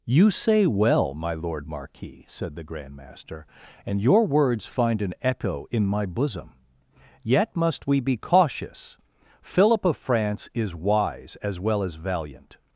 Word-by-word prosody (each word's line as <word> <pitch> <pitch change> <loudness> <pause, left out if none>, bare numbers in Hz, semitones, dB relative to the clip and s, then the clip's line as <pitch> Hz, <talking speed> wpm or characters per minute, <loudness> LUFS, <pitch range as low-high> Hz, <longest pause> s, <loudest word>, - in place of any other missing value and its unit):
"You 170 - +6
say 215 +1 +3
well, 105 - +2
my 85 +3 -4
Lord 80 -2 -6
Marquis," 75 -3 -12
said - - -8
the 85 - -10
Grand 75 -3 -11
Master, 70 +3 -15 0.4
"and 100 0 -2
your 205 - +5
words 140 - +1
find 115 -3 0
an 95 -3 -3
echo 105 - -2
in 110 -4 +1
my 105 +1 -1
bosom. 125 +10 -4 0.7
Yet 130 - +2
must 165 -5 -1
we 140 0 +3
be 130 -1 -1
cautious 175 +3 +1 0.4
Philip 210 +2 +3
of 170 -5 +2
France 110 -4 -2
is 110 -7 -3
wise 105 +5 -1
as 100 -3 -5
well 105 +1 0
as 90 -4 -5
valiant." 80 -5 -7
105 Hz, 155 wpm, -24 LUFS, 85-135 Hz, 0.7 s, You